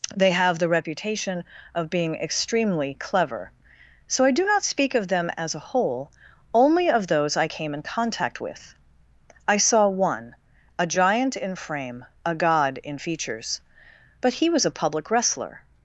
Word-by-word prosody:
They 190 -1 +5
have 180 -1 +3
the 175 0 +1
reputation 175 +3 -2 0.3
of 170 -2 -4
being 170 -3 -1
extremely 160 -4 -1
clever, - - -2 0.6
so 260 - +3
I 270 - +6
do 345 +7 +2
not 410 0 +3
speak 275 -6 +1
of 210 -7 0
them 175 -2 0
as 165 -1 -3
a 155 - -9
whole, 145 - -2 0.4
only 315 +8 +6
of 235 -8 +3
those 150 -4 +1
I - - +3
came 155 -1 -6
in 145 +1 -8
contact 230 +4 -3
with. - - -11 0.7
I 205 - +5
saw 210 0 +6
one, 175 - -2 0.4
a 175 - +2
giant 195 +10 +2
in 190 -1 -6
frame, 130 -7 -8 0.2
a 170 0 -1
god 155 -5 +2
in 145 -2 -9
features; 140 -7 -5 0.6
but 250 -1 +2
he 325 +6 +2
was 290 - +3
a 160 - -2
public 155 +1 -3
wrestler. 235 +1 +1
175 Hz, 165 wpm, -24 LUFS, 155-230 Hz, 0.7 s, I